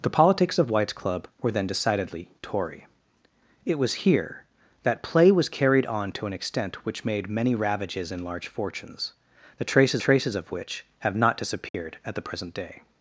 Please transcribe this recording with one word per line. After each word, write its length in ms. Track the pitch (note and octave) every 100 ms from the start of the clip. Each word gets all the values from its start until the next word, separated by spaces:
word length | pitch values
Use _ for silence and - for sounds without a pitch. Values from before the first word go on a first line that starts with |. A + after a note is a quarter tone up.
The 80 | -
politics 480 | - E3 F#3+ F3+ -
of 140 | B2+
White's 220 | G#2+ G#2
club 340 | - G2 F2+ - _
were 80 | A#2+
then 160 | G#2+ F#2+
decidedly 640 | G2 A2+ G2+ F#2 E2 F2 _
Tory. 460 | - G#2 E2+ D2 - _ _ _ _ _ _ _
It 120 | - D3+
was 240 | B2+ -
here 440 | G3 C3+ D#2+ - _ _ _ _
that 220 | B2 A#2
play 280 | - E3 F3+
was 160 | F#3+ D#3
carried 380 | - C3+ C3+
on 260 | B2 A2 G2
to 120 | -
an 80 | G#2
extent 520 | F#2 - C3+ G2 -
which 200 | - -
made 240 | A2+ G#2 G#2
many 240 | G#2+ B2
ravages 580 | A#2 G#2 G#2 F#2+ F#2+ E2+
in 120 | F2+
large 240 | F2 F2 -
fortunes, 680 | - G2+ - - D2 - _ _ _ - _
the 60 |
traces 380 | A#2+ C#3 C3+ B2
traces 380 | - C3+ C3
of 160 | G2 -
which 360 | F2+ - - - _
have 140 | G#2+
not 220 | G2+ A2+ -
disappeared 640 | G#2+ G#2 - F#2 D#2+ - -
at 80 |
the 80 | -
present 320 | - F#2 F2+
day. 280 | F#2 F2 - _ _